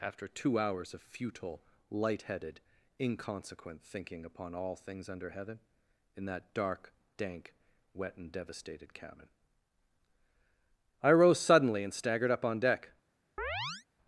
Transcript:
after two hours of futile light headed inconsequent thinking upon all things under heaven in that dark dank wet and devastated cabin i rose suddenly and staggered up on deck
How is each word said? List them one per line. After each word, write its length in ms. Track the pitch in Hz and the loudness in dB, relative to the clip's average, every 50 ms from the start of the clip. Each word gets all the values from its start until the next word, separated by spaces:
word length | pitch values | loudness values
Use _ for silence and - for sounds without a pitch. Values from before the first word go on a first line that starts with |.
after 260 | 98 101 - - 101 | -6 -6 -6 -6 -12
two 300 | 95 _ - - 147 120 | -10 _ -2 0 2 4
hours 380 | 110 107 104 98 90 87 - - | 4 2 2 0 -2 -6 -8 -12
of 60 | 85 | -16
futile 600 | - - - - 123 113 - - - 90 82 - _ - _ _ _ _ | -16 -18 -10 -6 -6 -6 -6 -8 -10 -10 -10 -10 _ -20 _ _ _ _
light 320 | - 104 107 110 107 98 - | -2 0 2 2 0 -2 -4
headed 360 | - 101 87 80 80 78 - _ _ _ _ _ _ _ - | -6 -6 -6 -6 -10 -12 -14 _ _ _ _ _ _ _ -4
inconsequent 840 | 135 123 113 113 - - 104 98 - - 95 - - 90 82 - - | -2 -2 -2 -4 -4 -6 -6 -6 -8 -12 -16 -14 -14 -14 -14 -14 -16
thinking 400 | - - 101 87 - 90 82 82 | -12 -10 -10 -10 -10 -12 -12 -12
upon 300 | 82 _ - 92 87 87 | -14 _ -10 -10 -8 -6
all 200 | 90 92 92 87 | -6 -6 -6 -6
things 360 | - - - 98 95 87 - | -8 -10 -12 -12 -10 -10 -10
under 200 | 95 90 92 87 | -10 -8 -10 -10
heaven 300 | 92 98 98 104 113 110 _ _ _ _ _ _ _ _ _ _ _ | -8 -10 -10 -10 -12 -14 _ _ _ _ _ _ _ _ _ _ _
in 80 | 101 98 | -8 -6
that 300 | 98 92 87 - _ _ | -6 -6 -8 -10 _ _
dark 400 | 113 101 95 90 - - - _ _ _ _ _ - | -2 0 0 -2 -4 -8 -20 _ _ _ _ _ -6
dank 360 | 107 95 87 82 - - _ _ _ _ _ _ _ _ | -6 -6 -6 -10 -14 -18 _ _ _ _ _ _ _ _
wet 240 | _ 92 95 90 - | _ -8 -8 -8 -6
and 160 | - 87 82 | -10 -14 -8
devastated 600 | 85 92 85 80 82 - - - 80 76 78 71 _ | -8 -8 -8 -8 -12 -12 -12 -12 -12 -12 -16 -18 _
cabin 340 | - - 78 - 71 67 - _ _ _ _ _ _ _ _ _ _ _ _ _ _ _ _ _ _ _ _ _ _ _ _ _ _ _ _ _ _ _ _ _ _ | -16 -16 -16 -16 -18 -20 -20 _ _ _ _ _ _ _ _ _ _ _ _ _ _ _ _ _ _ _ _ _ _ _ _ _ _ _ _ _ _ _ _ _ _
i 100 | - 139 | 6 8
rose 260 | 160 165 175 175 160 - | 10 10 10 10 8 6
suddenly 460 | - - 170 160 139 120 107 101 101 | 8 8 8 8 8 6 2 0 -2
and 80 | 98 | -4
staggered 380 | - - - 120 113 113 120 123 | -6 -4 -2 0 0 2 2 2
up 140 | 123 - - | 2 2 2
on 160 | 117 113 110 | -2 0 2
deck 320 | 123 127 113 - - - - _ _ _ _ _ _ _ _ - 466 523 659 784 - 1077 1077 1077 - _ _ _ _ | 2 2 2 2 -2 -18 -20 _ _ _ _ _ _ _ _ -6 -4 -4 -4 -4 -6 -6 -8 -12 -16 _ _ _ _